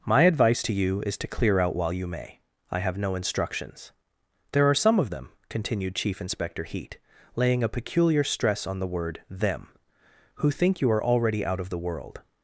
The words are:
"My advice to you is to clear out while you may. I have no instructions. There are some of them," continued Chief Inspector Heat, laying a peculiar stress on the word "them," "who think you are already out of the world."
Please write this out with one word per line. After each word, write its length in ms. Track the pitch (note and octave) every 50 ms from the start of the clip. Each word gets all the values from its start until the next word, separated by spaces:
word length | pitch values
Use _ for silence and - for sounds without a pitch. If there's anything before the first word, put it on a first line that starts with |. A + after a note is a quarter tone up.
| _
"My 180 | - G#2+ B2+ D#3+
advice 400 | F3+ E3 C#3 A#2+ A2+ A#2+ -
to 100 | - -
you 300 | G#2 G2 F#2+ F#2 F#2+ G2+
is 160 | - G#2 -
to 100 | - -
clear 320 | - - - A#2+ G#2+ G2 F#2
out 160 | F2+ F2+ -
while 160 | F2 F2 E2
you 160 | F2+ F2+ F#2
may. 320 | F2 F2 D2 A1+ - - _ _ _ _ _ _ _
I 80 | - F#2
have 160 | F#2 F#2+ F2+
no 200 | G2 G2+ G2 F#2+
instructions. 760 | F#2 F2+ - - - F2 - - - C#2+ - - - - - _ _ _ _ _ _ _ _ _ _ _ _
There 160 | - C#3+ C#3+
are 60 | C#3+ C#3+
some 240 | - - A3 A#3
of 120 | G#3+ C#3+ G2+
them," 220 | E2 C2+ C2 - _ _ _ _
continued 440 | - A2 G#2+ - A2+ G2+ F#2+ F#2 F#2
Chief 280 | - - G#2+ F#2 -
Inspector 420 | F#2 F#2 - - F#2 E2+ - - E2
Heat, 340 | - - F#2 C2+ - - - _ _ _ - - _ _
laying 260 | - B2 B2 B2+ B2
a 60 | A#2+
peculiar 560 | A2 - A#2+ - - - E3+ E3+ E3+ D#3 D3 C#3
stress 420 | - - - - A2 G2+ - -
on 140 | - F#2+ F#2+
the 80 | F#2+
word 320 | F2+ F2+ F2 E2+ E2 D#2+ - _ _
"them," 380 | - F#2 G#2+ G2+ E2 A#1 G1+ - _ _ _ _ _ _ _ _ _ _ _ _ _
"who 140 | - - D3
think 300 | - - F3 F#3 F#3 -
you 100 | C#3+ A#2+
are 140 | A2 G#2+ -
already 400 | A#2+ A#2+ A#2+ A#2 A2 G#2+ G#2+ -
out 160 | F2+ F#2 F2+
of 100 | F2+ F#2
the 80 | F2+
world." 440 | E2+ E2+ F2 E2+ C#2+ - - - - _ _ _ _